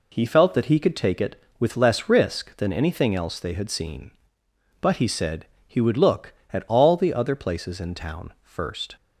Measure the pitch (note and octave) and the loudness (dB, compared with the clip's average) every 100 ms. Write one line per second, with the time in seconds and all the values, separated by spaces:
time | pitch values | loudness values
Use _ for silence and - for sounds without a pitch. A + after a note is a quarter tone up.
0 | _ - A#2 D#3 F3+ C3+ - D3+ F3+ - | _ -4 2 4 4 2 2 2 2 0
1 | G2+ F2+ G2+ - _ _ A#2 A#2+ A#2+ A2+ | -2 0 -4 -6 _ _ -2 4 2 2
2 | - A#3 G#2 - - - G#2 F2 D#3+ - | 2 2 2 -4 -14 -6 -4 0 0 0
3 | B2 F#2+ E2+ - F2+ F2 G#2 - E2 D2+ | 0 0 -4 -6 -6 -6 -6 -6 -8 -8
4 | - _ _ _ _ _ _ _ E3+ - | -16 _ _ _ _ _ _ _ -2 0
5 | A2+ - D#2+ D#2+ - _ _ B2+ A#2 A2+ | -2 -2 -4 -4 -12 _ _ 0 0 4
6 | F#3 F2 - _ _ F#2+ - A#2 D3 F3 | 2 2 -10 _ _ -8 0 4 6 4
7 | F3+ A#2+ A#2 C3+ - E2+ - F2 F2 F2 | 0 0 -2 -4 -4 -6 -6 -8 -8 -8
8 | D#2+ D#2+ E2+ - _ - E2 - - - | -10 -10 -14 -18 _ -8 -8 -8 -14 -14
9 | _ _ | _ _